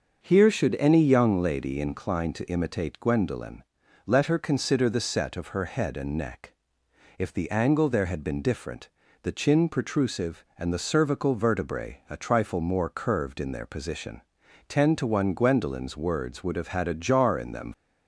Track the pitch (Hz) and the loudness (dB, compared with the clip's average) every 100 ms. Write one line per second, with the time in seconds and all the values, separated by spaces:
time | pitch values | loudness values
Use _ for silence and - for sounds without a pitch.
0 | _ _ - 185 214 - 135 - 143 165 | _ _ 4 6 6 6 0 4 4 6
1 | 151 127 117 95 87 69 67 69 71 69 | 6 6 6 4 2 0 -4 -2 -4 -4
2 | - 87 82 - - 87 82 - 80 - | -4 -2 -2 -6 -4 -2 -2 -4 -6 -4
3 | 117 117 85 64 57 57 _ _ _ _ | 0 2 0 -4 -10 -14 _ _ _ _
4 | - 127 143 165 - 139 - 131 123 117 | 2 2 2 -2 0 -2 0 2 2 0
5 | - 107 69 - 82 98 92 - 87 67 | -2 -4 -4 -8 -6 -6 -4 -4 -4 -4
6 | 69 78 67 - - _ _ _ _ _ | -4 -4 -6 -10 -20 _ _ _ _ _
7 | _ - 92 - 80 107 123 151 151 120 | _ -8 -6 -4 -2 0 2 2 2 0
8 | 90 85 73 73 92 117 - 60 - _ | 0 -4 -4 -2 -2 -2 -8 -12 -16 _
9 | _ _ 87 - - 151 165 - - 156 | _ _ -8 -2 4 4 4 -2 -2 -2
10 | 127 - 85 82 _ - 87 87 - 156 | -2 -2 -6 -8 _ -6 -2 -2 0 2
11 | 147 143 139 117 113 101 73 64 57 60 | 2 0 -2 0 0 0 -2 -6 -8 -14
12 | _ 69 - 117 104 90 85 92 82 - | _ -14 0 0 0 -2 0 0 -2 -4
13 | - 95 69 - 67 60 57 78 78 73 | -2 -2 -2 -6 -6 -6 -8 -8 -8 -8
14 | - 57 _ _ _ - _ 147 147 160 | -10 -14 _ _ _ -20 _ 2 2 2
15 | 120 107 98 82 120 135 76 65 67 73 | 0 2 0 2 4 4 0 -4 -8 -4
16 | 82 80 62 64 90 85 82 92 85 80 | -2 -2 -4 -6 -4 -4 -4 -4 -2 -2
17 | 98 131 123 73 60 58 58 - _ _ | 2 2 4 0 -6 -10 -12 -14 _ _